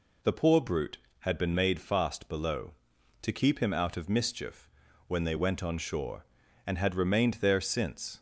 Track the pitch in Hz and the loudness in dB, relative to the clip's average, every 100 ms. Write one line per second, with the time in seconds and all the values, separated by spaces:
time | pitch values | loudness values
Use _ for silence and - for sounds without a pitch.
0 | _ _ - - 160 160 123 85 76 - | _ _ -2 2 4 4 4 -2 -2 -8
1 | _ _ 92 82 87 87 92 87 - 98 | _ _ -4 0 0 2 2 0 -2 -2
2 | 80 - - 80 78 69 52 - _ _ | 0 -4 -8 -4 -2 -4 -8 -18 _ _
3 | _ _ - - 131 147 110 82 87 - | _ _ -8 0 0 2 0 0 -2 -4
4 | 82 113 117 - 60 - - _ _ _ | -2 0 0 -6 -12 -12 -20 _ _ _
5 | _ 87 82 78 90 92 87 82 - 80 | _ -2 0 0 0 0 -4 -4 -4 -4
6 | 64 50 - _ _ _ - 87 98 90 | -4 -10 -16 _ _ _ -6 0 0 2
7 | 90 104 120 - 98 95 - - 90 - | 2 4 2 2 2 2 0 -2 -4 -6
8 | - - | -14 -14